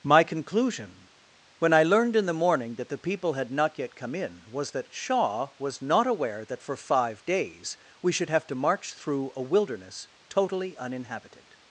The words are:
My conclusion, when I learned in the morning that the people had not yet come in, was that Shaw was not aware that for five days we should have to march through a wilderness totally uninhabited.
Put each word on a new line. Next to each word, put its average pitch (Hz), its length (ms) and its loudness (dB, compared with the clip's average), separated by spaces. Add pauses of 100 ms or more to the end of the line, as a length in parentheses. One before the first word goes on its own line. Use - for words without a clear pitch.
My 147 200 8
conclusion, 160 880 -4 (480)
when 165 140 4
I 160 100 8
learned 220 320 4
in 214 100 4
the 165 160 -2
morning 139 340 2
that 123 140 -8
the 143 80 -6
people 180 360 -4
had 131 180 -4
not 151 260 0
yet 127 160 -6
come 127 220 -8
in, 95 320 -8
was 131 240 -6
that - 200 -8
Shaw 139 580 -2 (100)
was 139 200 -6
not 170 280 2
aware 127 360 -2
that 123 200 -10
for 139 120 -6
five 120 500 0
days 101 520 -4 (240)
we 180 100 2
should 165 200 -2
have 160 160 2
to 139 80 -6
march 151 400 -2
through 139 400 -4
a 135 80 -6
wilderness 127 640 -2 (200)
totally 190 480 -2
uninhabited. 123 800 -10 (140)